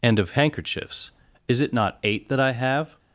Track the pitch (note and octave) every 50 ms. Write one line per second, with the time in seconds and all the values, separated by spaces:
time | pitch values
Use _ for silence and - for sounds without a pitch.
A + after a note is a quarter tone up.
0 | - A#2+ A2 G#2+ F#2+ F2 - C#3 D3 D#3 - - D#2 - - - - - - -
1 | - - _ _ _ _ _ _ _ - B2 A#2+ D3 - A#2+ A#2+ G#2+ F#2+ - -
2 | - G#2 G#2+ - - - C3+ C3+ C3+ C3 B2+ A#2 B2+ C3 C3+ C#3+ D#3 D#3+ - _
3 | _ _